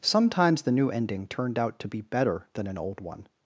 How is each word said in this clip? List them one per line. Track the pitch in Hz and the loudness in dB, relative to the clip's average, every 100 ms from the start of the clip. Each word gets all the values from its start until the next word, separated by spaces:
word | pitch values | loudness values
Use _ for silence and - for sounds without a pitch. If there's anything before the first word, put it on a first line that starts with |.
Sometimes | - 214 233 185 175 160 | 2 4 4 4 4 4
the | - | 2
new | 123 135 | 2 2
ending | 117 113 98 98 | 0 -2 -4 -6
turned | - 123 117 | -4 -2 0
out | 117 - | -2 -4
to | 101 | -8
be | 110 | -8
better | 107 127 123 85 - | -4 0 0 0 -6
than | - | -8
an | 101 92 | -6 -4
old | 80 - | -6 -8
one. | 90 78 98 _ | -12 -14 -18 _